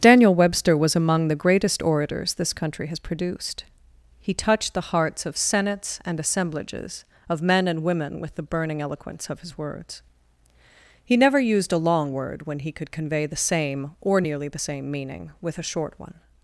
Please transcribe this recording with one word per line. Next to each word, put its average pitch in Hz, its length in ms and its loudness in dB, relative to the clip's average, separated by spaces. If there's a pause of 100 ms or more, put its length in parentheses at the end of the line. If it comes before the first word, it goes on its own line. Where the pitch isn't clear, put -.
Daniel 233 320 10
Webster 175 420 4
was 151 200 2
among 160 320 4
the 156 80 2
greatest 185 480 2
orators 151 500 0
this - 200 -4
country - 340 -6
has 160 120 -8
produced. - 640 -8 (540)
He - 140 -4
touched 214 400 0
the 180 160 -4
hearts 165 380 0
of 151 100 -6
senates 202 680 -2
and 170 160 -4
assemblages, - 840 -6 (240)
of 160 140 -2
men 185 240 4
and 165 160 -2
women 165 360 -2
with 156 140 -10
the - 80 -8
burning 156 400 -4
eloquence 147 480 -10
of 143 120 -8
his - 180 -16
words. - 420 -10 (1040)
He 240 120 4
never 269 220 6
used 214 320 2
a 175 60 2
long 160 380 2
word 135 320 -6
when 147 140 -6
he 147 120 -8
could - 200 -10
convey 151 340 -4
the 151 100 -8
same, 143 640 -2
or 196 220 2
nearly 147 300 -2
the 147 100 -10
same, 139 340 -6
meaning 143 400 -8 (100)
with 170 180 -6
a 165 100 -8
short - 280 -6
one. - 180 -16 (280)